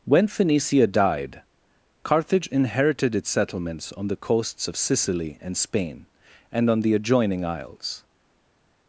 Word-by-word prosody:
When 195 - +6
Phoenicia 150 - +3
died, 95 - 0 0.6
Carthage 165 +4 +1
inherited 135 - +1
its 100 -2 -2
settlements 85 -4 -3
on 100 +2 -7
the 100 - -3
coasts 115 +3 -2
of - - -7
Sicily 85 -6 0
and 90 0 -7
Spain - - -2 0.4
and 115 0 +1
on 110 -1 +3
the 110 0 +2
adjoining 105 -4 +2
isles. 85 -2 -7
110 Hz, 130 wpm, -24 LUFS, 90-135 Hz, 0.6 s, When